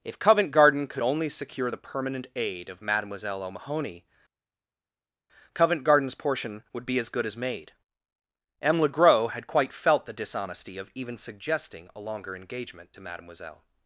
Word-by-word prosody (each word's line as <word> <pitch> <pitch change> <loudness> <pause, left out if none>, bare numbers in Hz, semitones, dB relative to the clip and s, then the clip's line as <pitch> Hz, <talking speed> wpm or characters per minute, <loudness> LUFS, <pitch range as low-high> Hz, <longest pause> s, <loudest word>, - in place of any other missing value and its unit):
If - - -10
Covent 210 -5 +5
Garden 150 -1 +7
could - - -5
only 150 +6 0
secure 125 -3 -5
the - - -6
permanent 135 -1 -6
aid 90 -1 -4
of 90 0 -13
Mademoiselle 100 -2 -2
O'Mahony, 95 - -7 1.5
Covent 165 -3 +3
Garden's 145 -4 +4
portion 120 -7 -4
would 120 0 -8
be 130 0 0
as 120 -1 -4
good 120 -2 -2
as 110 +1 -5
made. 125 +1 -6 0.9
M. 160 +2 +3
Le 150 - +4
Gros 140 -7 +6
had - - -9
quite - - +2
felt - - +3
the - - -11
dishonesty 95 - -7
of 95 0 -10
even 120 -2 -8
suggesting 110 - -6
a 105 - -13
longer 105 -3 -8
engagement 95 -2 -11
to - - -19
mademoiselle. 85 -1 -13
120 Hz, 160 wpm, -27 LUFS, 100-145 Hz, 1.5 s, Garden